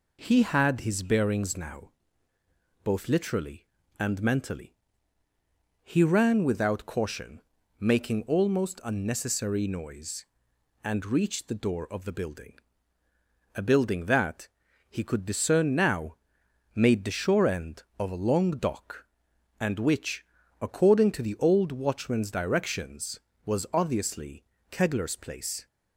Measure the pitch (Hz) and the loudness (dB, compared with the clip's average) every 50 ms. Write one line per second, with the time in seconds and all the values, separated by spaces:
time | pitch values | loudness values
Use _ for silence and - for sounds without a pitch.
0 | _ _ _ _ - - 233 254 226 - - 143 139 143 139 113 90 110 101 98 | _ _ _ _ 0 4 6 6 6 4 4 2 2 2 0 0 -4 -4 -4 -4
1 | 92 92 110 110 107 104 104 104 101 92 - 95 85 76 71 71 - - _ _ | 0 2 2 4 4 2 2 0 -2 -2 -4 -6 -8 -10 -10 -14 -16 -20 _ _
2 | _ _ _ _ _ _ _ _ _ _ _ _ _ _ _ _ _ 107 98 92 | _ _ _ _ _ _ _ _ _ _ _ _ _ _ _ _ _ -2 -2 -2
3 | - - 135 160 - - - 98 76 71 71 - _ _ _ _ _ _ _ - | 0 0 0 0 0 -2 -4 -4 -4 -6 -12 -16 _ _ _ _ _ _ _ -4
4 | 104 101 101 95 107 113 127 135 - - 90 64 - - _ _ _ _ _ _ | -2 -2 0 0 2 2 2 0 -2 -6 -10 -10 -10 -20 _ _ _ _ _ _
5 | _ _ _ _ _ _ _ _ _ _ _ _ _ _ _ _ _ - - 170 | _ _ _ _ _ _ _ _ _ _ _ _ _ _ _ _ _ -2 2 4
6 | 170 156 175 208 233 233 233 220 175 139 110 98 107 107 107 104 - - - 120 | 4 4 4 4 4 4 4 2 2 2 2 2 2 0 0 0 -4 -4 -2 -2
7 | 110 101 - - - 58 71 78 _ _ _ _ _ _ _ _ 101 110 120 117 | -2 -2 -4 -10 -12 -14 -16 -20 _ _ _ _ _ _ _ _ 2 2 2 2
8 | 120 - 117 107 107 - 147 180 196 202 196 185 190 185 - - - 117 107 101 | 2 -2 -4 -4 0 0 2 2 2 2 2 0 -2 -4 -6 -10 -6 -4 -4 -2
9 | 98 107 120 - - 120 - - 110 104 101 104 104 98 95 87 78 73 73 73 | -2 -2 -2 -2 -4 -4 -4 -2 -2 0 0 0 0 -2 -4 -6 -8 -10 -14 -14
10 | 78 - - - - _ _ _ _ _ _ _ _ _ _ _ - 107 107 104 | -12 -12 -12 -12 -14 _ _ _ _ _ _ _ _ _ _ _ -4 -2 -2 -2
11 | 98 101 117 160 208 208 - - - - 117 104 - 101 90 85 85 - 104 101 | -2 0 0 0 0 0 -4 -8 -6 -8 -8 -4 -2 -4 -4 -4 -6 -8 -8 -8
12 | 95 101 85 - 90 80 73 - - - _ - _ _ _ _ _ _ _ _ | -8 -8 -6 -6 -6 -8 -8 -14 -18 -20 _ -20 _ _ _ _ _ _ _ _
13 | _ _ _ _ _ _ _ _ _ _ _ - 98 110 131 139 127 107 98 87 | _ _ _ _ _ _ _ _ _ _ _ -6 2 4 4 4 4 2 -2 -4
14 | 85 90 127 135 101 80 - - - _ _ _ _ _ _ _ _ _ - - | 0 2 2 2 2 -2 -6 -10 -20 _ _ _ _ _ _ _ _ _ -8 -8
15 | 110 - - 107 92 101 101 - - - 156 160 160 151 131 151 196 160 104 85 | -4 -2 -2 -4 -2 -4 -4 -4 0 2 2 2 4 2 2 2 2 2 0 -2
16 | 78 92 - _ _ _ _ _ _ _ _ _ _ _ _ 107 110 123 120 104 | -4 -10 -14 _ _ _ _ _ _ _ _ _ _ _ _ 4 6 6 6 4
17 | 95 104 - - - - 196 208 190 131 92 90 80 80 78 - _ _ _ - | 2 -4 -4 -2 2 2 4 4 4 4 2 0 -4 -8 -12 -14 _ _ _ -6
18 | 101 95 92 90 95 110 139 170 190 185 156 120 - 92 - - _ _ - - | -4 -4 -4 -2 2 2 4 4 4 2 0 0 -2 -2 -4 -4 _ _ -20 -20
19 | - _ _ _ _ _ _ _ _ _ _ _ 113 107 101 104 110 151 156 131 | -20 _ _ _ _ _ _ _ _ _ _ _ -2 -2 -2 0 2 2 0 0
20 | - - - - _ _ _ _ _ _ _ _ 113 104 - - 180 196 214 208 | -2 -8 -8 -8 _ _ _ _ _ _ _ _ -10 -10 -2 4 6 6 6 6
21 | 220 208 - - 120 107 101 - - 165 185 202 190 156 139 127 131 139 135 - | 4 2 2 -2 -6 -6 -2 2 2 4 4 4 2 0 -4 -2 -2 -2 -2 -2
22 | - - 123 110 107 101 101 92 87 90 127 175 180 - - - 78 67 69 76 | -4 -4 -2 -2 -2 -2 -4 -4 -2 0 -2 -2 -2 -4 -6 -6 -8 -10 -12 -12
23 | - - - - _ _ _ _ _ 107 107 98 95 - - 165 180 160 131 104 | -12 -12 -12 -14 _ _ _ _ _ -2 -2 -2 -2 -2 0 0 0 0 -2 -2
24 | 95 - - 85 76 71 69 73 _ _ _ _ _ _ - - 185 175 147 110 | -2 -4 -8 -8 -12 -12 -14 -18 _ _ _ _ _ _ -2 -2 0 0 0 -2
25 | 85 78 - _ - - 67 - - - - - - _ _ _ _ _ _ | -4 -4 -8 _ -10 -12 -12 -10 -10 -10 -10 -10 -12 _ _ _ _ _ _